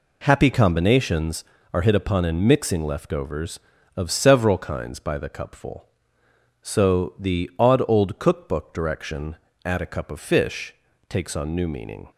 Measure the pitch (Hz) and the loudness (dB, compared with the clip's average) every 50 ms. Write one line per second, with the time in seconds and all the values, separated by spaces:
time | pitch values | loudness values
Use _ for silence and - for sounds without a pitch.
0 | _ _ _ _ - 143 143 - 151 135 - - 113 90 82 82 85 101 123 135 | _ _ _ _ 2 2 4 6 4 2 4 4 4 4 4 2 4 4 4 2
1 | 123 - 92 78 78 80 80 - - _ _ _ _ _ - 85 85 113 101 95 | 2 0 -2 -2 -2 -4 -6 -8 -12 _ _ _ _ _ -4 2 2 4 2 2
2 | - - 107 92 87 82 80 85 98 113 147 147 - - 101 82 78 73 71 73 | 0 0 0 0 0 0 0 2 4 4 4 2 2 -4 -4 -4 -2 -4 -6 -6
3 | - _ 82 73 69 73 73 76 80 - - - _ _ _ _ _ _ _ - | -8 _ -6 -6 -6 -6 -8 -8 -8 -8 -10 -16 _ _ _ _ _ _ _ -8
4 | 92 85 - - - 135 139 123 113 110 95 - - - 76 64 58 62 65 - | -6 -4 -4 2 6 6 6 6 4 2 2 0 -2 -8 -8 -8 -8 -10 -12 -8
5 | _ 78 76 71 73 69 - - 73 - - - - - - - _ _ _ _ | _ -6 -6 -6 -8 -10 -10 -10 -12 -12 -12 -14 -14 -14 -14 -14 _ _ _ _
6 | _ _ _ _ _ _ _ _ _ _ _ _ _ - - 110 101 95 90 90 | _ _ _ _ _ _ _ _ _ _ _ _ _ -4 0 2 4 4 4 2
7 | 90 - - - 98 95 90 87 85 - _ - 117 123 131 127 - - 113 104 | 0 -2 -8 -6 -2 -2 0 -2 -2 -6 _ 2 4 4 4 4 2 2 4 2
8 | 101 92 104 _ - 170 175 - - _ - 76 - _ - 87 82 78 76 - | 2 2 -2 _ 0 0 0 0 -4 _ -4 -4 -4 _ -6 -4 -4 -4 -4 -6
9 | - - 80 71 76 80 85 _ _ _ _ _ _ - 90 85 80 - - 90 | -8 -10 -8 -8 -8 -8 -10 _ _ _ _ _ _ -4 -4 -4 -6 -6 -8 -10
10 | 80 - 76 - - - 170 139 - - - - - - _ _ _ _ _ _ | -8 -8 -12 -14 -4 0 2 2 2 0 -6 -12 -14 -14 _ _ _ _ _ _
11 | _ _ - 98 85 - - 85 73 76 82 87 90 85 73 62 55 52 52 50 | _ _ -4 -4 -4 -4 -6 -6 -6 -4 -4 -2 -2 -4 -4 -8 -10 -12 -14 -14
12 | 50 - _ | -16 -18 _